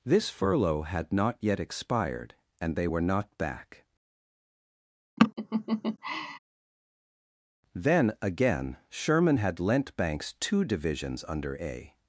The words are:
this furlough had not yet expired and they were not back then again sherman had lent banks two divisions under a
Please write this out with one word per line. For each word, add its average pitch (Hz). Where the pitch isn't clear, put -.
this 185
furlough 90
had 82
not 101
yet 101
expired 78
and 82
they 87
were 82
not 95
back -
then 127
again 85
sherman 160
had 92
lent 117
banks 78
two 202
divisions 76
under 71
a 71